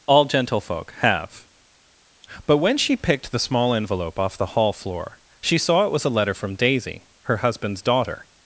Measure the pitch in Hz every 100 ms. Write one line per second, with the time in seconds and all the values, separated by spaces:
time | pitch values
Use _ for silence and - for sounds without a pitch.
0 | - 143 139 139 123 110 - 82 - -
1 | 117 90 82 - - _ _ _ _ _
2 | _ _ - - - 147 180 285 - 262
3 | - 139 - - - 127 123 117 107 95
4 | 85 90 95 - 92 - 107 - 98 87
5 | 82 - _ _ - 170 - 170 208 147
6 | 147 110 101 95 101 98 123 131 92 82
7 | _ _ - 110 123 110 107 98 - 127
8 | 113 - - _